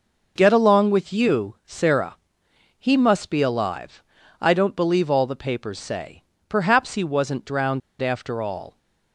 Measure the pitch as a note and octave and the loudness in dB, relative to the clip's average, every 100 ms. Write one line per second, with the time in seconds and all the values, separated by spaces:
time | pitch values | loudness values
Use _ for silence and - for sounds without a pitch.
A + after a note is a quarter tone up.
0 | _ _ _ - G3 A#3 A3 G3+ G#3 G3+ | _ _ _ 2 4 6 6 6 4 0
1 | - G3 A#3+ C3 G2 - _ - E3 C3+ | -2 -2 0 0 -2 -12 _ -2 0 2
2 | F2+ - _ _ _ _ _ _ B3 C4+ | -2 -12 _ _ _ _ _ _ -2 2
3 | A#3+ G3 - D#3 C3+ A#2 G2+ D#2 B1 - | 2 0 -2 -2 0 0 -4 -6 -14 -20
4 | _ _ _ _ E3 F3 G3 - E3+ F3+ | _ _ _ _ 0 2 0 -2 0 0
5 | D#3 C#3 C3 C3+ C#3 A#2+ A2 G2 - G2+ | 0 0 0 -4 -6 -6 -8 -12 -10 -10
6 | D2+ - _ _ _ G#3+ F3+ A#3+ C4 - | -10 -20 _ _ _ -2 2 2 0 -6
7 | E3+ C#3 C3+ C3+ - C#3 C3+ C3+ _ - | -2 -2 -2 -6 -6 -4 -2 -4 _ -6
8 | C3 B2 - A#2 G#2+ F#2 - _ _ _ | -4 -4 -6 -6 -6 -8 -14 _ _ _
9 | _ | _